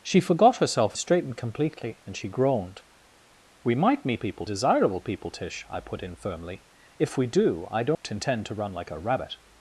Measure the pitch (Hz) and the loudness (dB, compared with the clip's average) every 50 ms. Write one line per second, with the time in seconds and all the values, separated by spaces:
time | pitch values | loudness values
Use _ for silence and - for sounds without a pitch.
0 | _ - - 185 165 - 175 165 202 247 240 - 160 127 - 131 113 101 - - | _ 4 4 4 6 4 4 8 8 6 8 6 0 2 4 2 2 2 2 -4
1 | - - 170 180 151 135 117 - - 117 107 - 147 160 - - - 117 107 - | 0 2 2 2 2 -2 -8 -6 -8 -8 -2 -2 -2 -2 -2 -6 -10 -10 -10 -10
2 | _ - 95 - - 98 95 120 131 139 135 110 90 90 95 - - _ _ _ | _ -12 -10 -8 -8 -6 0 2 2 2 2 0 -2 -6 -12 -18 -20 _ _ _
3 | _ - _ _ _ _ - _ _ _ - - - 123 117 131 175 233 285 277 | _ -20 _ _ _ _ -20 _ _ _ -20 -4 0 0 2 4 4 4 2 2
4 | - 135 117 - - 101 - - 87 92 101 95 117 151 220 294 196 123 95 90 | 0 -2 -2 -2 -4 -6 -6 -6 -8 -6 -4 0 2 2 4 4 4 2 0 -2
5 | - - 101 - - 87 - - 95 90 - - - - - 90 - - - - | -4 -4 -6 -4 -6 -10 -8 -8 -10 -10 -10 -12 -12 -10 -10 -10 -8 -8 -10 -8
6 | - 92 90 - - 104 87 80 85 85 92 - _ _ _ - - - - - | -8 -12 -12 -8 -8 -8 -8 -6 -10 -12 -12 -14 _ _ _ -20 -20 -20 -2 -2
7 | 160 - - - 127 120 - 180 220 175 101 80 90 - - 110 120 135 156 - | -2 0 2 -2 -2 2 4 4 4 4 2 0 -4 -4 -2 -2 0 0 0 -2
8 | - - 110 101 - 143 127 113 101 - 110 101 107 101 92 87 85 - 76 76 | -2 -8 -8 -4 -2 -2 -2 -2 -4 -6 -6 -6 -6 -6 -6 -8 -8 -8 -10 -6
9 | 87 113 131 - - - - - - - - - | -2 -2 -2 -2 -2 -8 -12 -16 -16 -20 -20 -20